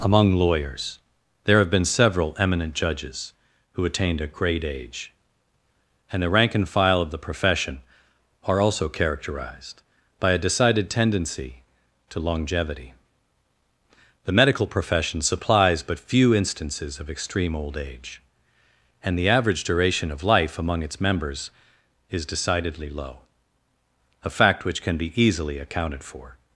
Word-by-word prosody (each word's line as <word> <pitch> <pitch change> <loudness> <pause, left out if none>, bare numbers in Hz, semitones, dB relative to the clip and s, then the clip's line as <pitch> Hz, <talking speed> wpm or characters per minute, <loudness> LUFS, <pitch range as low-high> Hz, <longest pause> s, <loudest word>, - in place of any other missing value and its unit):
Among 100 -1 +6
lawyers 75 -7 0 0.5
there 105 +1 +6
have 100 -4 +3
been 90 -1 +2
several 90 -4 +3
eminent 85 -5 0
judges - - -4 0.4
who 90 - -2
attained 85 -2 -1
a 75 - -4
great 85 +2 -2
age, 65 -5 -9 1.0
and 95 -2 -2
the 85 - 0
rank 110 +4 +4
and 100 -3 +1
file 95 -2 +3
of 80 -3 -4
the - - -8
profession 65 0 -1 0.6
are 95 0 +1
also 105 -4 +1
characterized - - -6 0.4
by 95 - +3
a 90 - +2
decided 105 +2 +2
tendency 90 - -2 0.5
to - - -7
longevity. 80 -5 -4 1.3
The - - -3
medical - - +5
profession - - -2
supplies - - +3
but - - -6
few 125 -1 +4
instances 75 -8 -3
of 75 - -12
extreme 85 +2 -4
old 75 0 -8
age, 65 -4 -11 0.8
and 90 -2 -2
the 90 +3 +2
average 110 - +3
duration 90 -1 +1
of 75 +3 -10
life 95 -7 +3
among 85 0 -3
its 80 -1 -9
members 80 -7 -2 0.6
is - - -5
decidedly 85 -4 -3
low, 70 -4 -11 1.0
a - - -5
fact - - +4
which - - -3
can 85 - -2
be 80 +1 -6
easily 85 - +2
accounted 70 -1 -6
for. 65 -1 -17
85 Hz, 140 wpm, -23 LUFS, 75-95 Hz, 1.3 s, Among